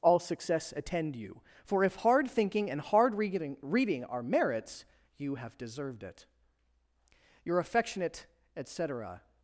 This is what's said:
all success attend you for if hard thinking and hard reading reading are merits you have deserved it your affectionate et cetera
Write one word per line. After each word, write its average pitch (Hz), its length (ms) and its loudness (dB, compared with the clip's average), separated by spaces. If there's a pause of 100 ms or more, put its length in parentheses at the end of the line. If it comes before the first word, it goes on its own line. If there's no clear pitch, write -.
all 175 180 8
success 165 560 -2
attend 156 400 -4
you 104 260 -12 (220)
for 190 200 2
if 190 140 2
hard 254 320 4
thinking 208 420 0
and 143 100 -4
hard 226 320 4
reading 185 460 -2
reading 160 460 0
are 123 160 -6
merits 156 640 0 (320)
you 139 160 -4
have 120 240 -10
deserved 120 460 -10
it 92 200 -16 (1200)
your 175 140 0
affectionate 185 680 -2 (300)
et 135 100 -10
cetera 117 540 -6 (240)